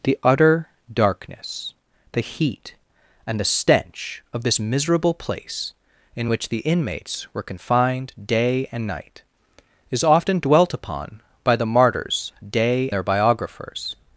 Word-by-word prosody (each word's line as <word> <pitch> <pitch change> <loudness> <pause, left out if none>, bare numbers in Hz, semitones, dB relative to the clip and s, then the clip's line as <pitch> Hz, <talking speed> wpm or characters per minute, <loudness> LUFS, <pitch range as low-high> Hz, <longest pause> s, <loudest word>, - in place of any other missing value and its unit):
The 135 - +2
utter 160 +5 +5 0.2
darkness, 105 -4 -2 0.4
the - - 0
heat, - - -4 0.5
and - - -3
the - - -2
stench - - +2
of 120 -1 -5
this 120 -3 +3
miserable 160 +10 +1
place, - - -7 0.4
in 115 0 -3
which 115 -1 -2
the 115 - -2
inmates 160 +3 -2
were - - -5
confined 125 +7 0
day 125 +4 +1
and 115 -2 -5
night, 95 - -10 0.7
is 125 - 0
often 170 +4 +5
dwelt 155 +4 +5
upon 110 +1 -9 0.2
by 120 -2 +5
the 115 - -2
martyrs 120 +1 +2 0.2
day 125 +4 +1
their 100 -2 -1
biographers. 105 +4 -1
125 Hz, 130 wpm, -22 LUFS, 115-150 Hz, 0.7 s, utter